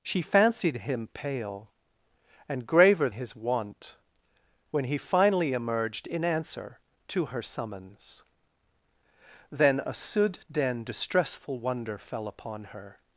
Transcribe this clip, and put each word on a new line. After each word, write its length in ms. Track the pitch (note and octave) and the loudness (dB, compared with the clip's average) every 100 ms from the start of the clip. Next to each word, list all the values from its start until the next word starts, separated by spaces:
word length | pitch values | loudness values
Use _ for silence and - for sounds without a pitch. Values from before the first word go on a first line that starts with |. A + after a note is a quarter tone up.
She 200 | - F#3 | -2 -4
fancied 560 | - G3 A3+ A3+ E3 B2 | 4 6 6 4 -2 -2
him 320 | G#2+ B2 A2 | -4 -4 -6
pale 560 | - C#3+ C3+ G#2 G2+ A2 _ _ _ _ _ _ _ - | -8 -6 -4 -4 -8 -12 _ _ _ _ _ _ _ -6
and 180 | C3+ A#2 | -6 4
graver 420 | D#3+ F#3+ F#3 C#3 | 8 8 8 0
his 260 | G#2 B2+ A2+ | -2 -10 -6
wont 600 | A2+ B2 G#2 G2 - - _ _ _ _ _ _ _ | -2 -2 -2 -10 -20 -20 _ _ _ _ _ _ _
when 160 | D3 B2+ | -4 -2
he 120 | C#3+ | -4
finally 540 | - F3+ G3+ F#3+ D#3+ | 2 4 4 4 0
emerged 540 | B2+ A#2 A2+ A2+ - - | 0 0 -2 -2 -4 -6
in 180 | E3+ | -4
answer 560 | E3+ D#3+ E3 - G2 - _ _ - | 0 -2 -4 -10 -12 -16 _ _ -6
to 180 | G3 D#3 | -4 -2
her 160 | B2 | -4
summons. 840 | - - A2+ G2 F#2 G#2 - - _ _ _ _ _ _ _ _ _ _ - - _ | -6 -8 -8 -8 -14 -16 -16 -16 _ _ _ _ _ _ _ _ _ _ -20 -20 _
Then 300 | C#3+ D3 C3+ - | 4 6 6 -2
a 80 | |
sud 460 | - - G#3 G#3 F3+ - | -8 -2 2 2 0 -6
den 340 | D3+ C3+ A#2+ | 0 0 -2
distressful 760 | A2+ A2 - F#3 D#3 - - B2+ | -6 -6 0 0 0 -6 -8 -4
wonder 380 | A#2+ B2 A2 G#2 | -4 -4 -6 -8
fell 320 | - A#2+ G#2+ | -8 -8 -8
upon 360 | - A2+ G#2+ | -10 -10 -10
her. 340 | G#2 G#2 G2 - _ | -12 -14 -16 -20 _